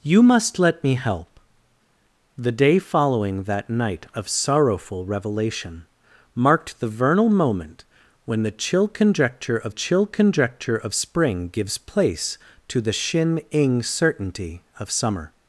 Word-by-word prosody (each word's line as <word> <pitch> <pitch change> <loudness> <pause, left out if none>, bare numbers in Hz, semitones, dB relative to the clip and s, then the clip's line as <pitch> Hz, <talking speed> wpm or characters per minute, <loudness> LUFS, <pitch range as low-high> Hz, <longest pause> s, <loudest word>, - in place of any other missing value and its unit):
You 190 +10 +6
must 240 -2 +6
let 170 -2 +2
me 135 -2 +2
help!'' 110 -10 -6 1.0
The 120 -1 -2
day 140 +9 +5
following 110 - 0
that 100 +2 -5
night 115 -7 -3
of - - -7
sorrowful 115 - +1
revelation, 105 -4 -5 0.5
marked 140 +7 +2
the 120 - -3
vernal 135 - +3
moment 110 - 0 0.4
when 110 -1 -2
the 110 -1 -2
chill 180 - +1
conjecture 150 - +1
of 110 -2 -9
chill 180 - +1
conjecture 145 - +1
of 110 -2 -6
Spring 115 - -1
gives 100 +3 -4
place - - -2 0.3
to 125 - -1
the 110 -2 -2
shin 165 - 0
ing 135 -5 +2
certainty 95 - -2 0.2
of - - -11
Summer. 90 -8 -2
120 Hz, 135 wpm, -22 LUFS, 105-160 Hz, 1.0 s, You